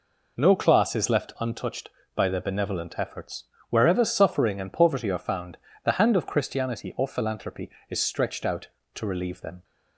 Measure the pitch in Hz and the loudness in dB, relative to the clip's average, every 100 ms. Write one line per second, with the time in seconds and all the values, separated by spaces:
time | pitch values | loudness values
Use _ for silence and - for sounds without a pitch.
0 | _ _ _ - 151 196 - 123 98 117 | _ _ _ 2 4 4 6 4 4 -2
1 | 101 110 - - 117 117 120 - - _ | 0 0 -2 -6 -6 -4 -6 -8 -16 _
2 | _ - 95 92 98 98 98 92 82 - | _ -2 0 0 -2 -2 -2 -4 -6 -6
3 | 98 - - - _ _ _ - 135 196 | -8 -8 -14 -16 _ _ _ 4 4 4
4 | 226 - 196 - 117 98 95 - 165 147 | 0 4 4 4 0 0 -8 2 2 4
5 | 107 90 - 95 90 - _ - - - | -2 -2 -2 -4 -6 -14 _ -4 -4 2
6 | 233 202 - 151 - 135 131 117 123 - | 4 4 2 -2 -2 -4 -4 -4 -6 -4
7 | 131 - 110 110 101 - 95 _ _ - | -2 -2 -2 -4 -8 -8 -12 _ _ -4
8 | - - 123 - 101 87 - _ _ - | -4 -2 -2 -2 -4 -4 -8 _ _ -8
9 | 107 90 90 90 82 90 _ _ _ | -4 -2 -4 -6 -10 -12 _ _ _